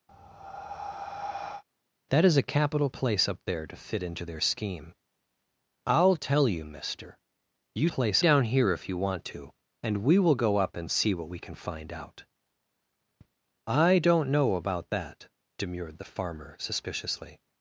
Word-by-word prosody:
That - - +5
is 180 -5 +7
a 140 - +6
capital 145 -1 +1
place 115 -8 +1
up - - -4
there 80 -4 -3
to - - -14
fit - - -6
into 85 0 -6
their 80 -2 -9
scheme. 85 -6 -1 0.9
I'll 185 +2 +5
tell 145 -2 +2
you, 85 -7 -3
mister, 75 -2 -8 0.6
you 145 +10 +2
place 130 - +2
down 150 -6 +6
here 120 -3 +3
if 85 - -6
you 95 - -3
want 95 -1 -2
to, - - -11 0.3
and 105 -3 -2
we 165 +9 +6
will 170 -6 +5
go 110 -5 +1
up 95 -2 0
and 85 -1 -7
see 105 - +3
what 85 -3 -8
we 90 0 -9
can - - -13
find 80 -2 -9
out." - - -12 1.4
"I 170 +6 +5
don't 165 -4 +3
know 140 -8 +3
about 90 -1 -4
that," - - -6 0.3
demurred 85 -3 -7
the 95 - -11
farmer, 85 -7 -8
suspiciously. - - -4
105 Hz, 155 wpm, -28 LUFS, 85-145 Hz, 1.4 s, is